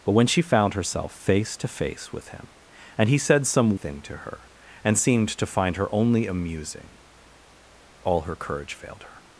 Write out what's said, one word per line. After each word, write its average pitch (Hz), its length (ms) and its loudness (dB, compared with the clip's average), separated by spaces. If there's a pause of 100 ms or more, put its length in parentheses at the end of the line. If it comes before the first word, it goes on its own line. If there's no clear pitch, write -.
But 101 100 2
when 120 140 6
she 170 140 2
found 104 320 2
herself - 400 -4
face 104 440 0
to - 100 -6
face - 440 -8
with - 180 -12
him - 200 -16 (480)
and 110 100 4
he 143 100 4
said 143 300 2
some 113 300 4
thing 71 300 -6
to - 140 -14
her - 320 -16 (340)
and 107 140 4
seemed 113 320 2
to - 160 -2
find 92 320 0
her 98 160 -2
only 113 340 2
amusing, 85 720 -8 (1040)
all 87 180 2
her 82 140 -8
courage 73 380 -8
failed - 300 -16
her. - 220 -20 (140)